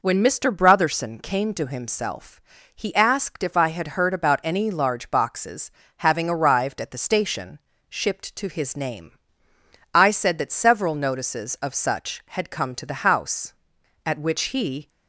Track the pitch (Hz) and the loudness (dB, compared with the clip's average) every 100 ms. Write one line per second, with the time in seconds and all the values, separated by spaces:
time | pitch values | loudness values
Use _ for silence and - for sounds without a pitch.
0 | 190 190 240 - 269 180 185 196 160 - | 2 4 4 2 -2 6 8 8 4 -2
1 | 110 113 - 196 214 208 135 131 120 - | -6 -8 -6 -2 -2 -4 -4 -6 -8 -6
2 | 110 73 - _ _ - _ - 214 - | -6 -8 -14 _ _ -20 _ -10 -2 2
3 | 220 269 - - 175 175 160 165 156 190 | 2 2 -2 -6 -2 2 2 0 -6 0
4 | 180 180 156 139 160 185 220 170 135 120 | 0 2 2 2 0 -2 -2 0 -2 -2
5 | - 135 113 - - 85 - _ _ _ | -2 0 0 -4 -12 -12 -14 _ _ _
6 | 160 160 165 170 156 127 135 - 113 - | 2 2 -2 2 4 4 2 -6 -10 -8
7 | - 214 202 - 92 147 _ _ _ - | 0 0 0 -6 -8 -16 _ _ _ -4
8 | 208 185 - - 190 165 139 147 135 107 | -4 -4 -12 -10 -8 -6 -6 -6 -8 -8
9 | 85 _ _ _ _ _ _ _ _ 170 | -16 _ _ _ _ _ _ _ _ 6
10 | 196 208 196 160 143 - 226 226 180 151 | 6 4 0 0 -4 2 4 4 2 0
11 | 139 131 127 120 110 - 139 - - 104 | -2 -2 -6 -8 -8 -6 -6 -4 -2 -4
12 | - - _ - 175 - 131 127 127 135 | -6 -12 _ -10 -8 -4 -4 -6 -10 0
13 | 202 147 73 - - _ _ _ _ _ | 2 2 0 -8 -8 _ _ _ _ _
14 | - 151 156 156 - 269 180 135 - _ | -6 -2 -2 -2 -2 -2 -4 -6 -12 _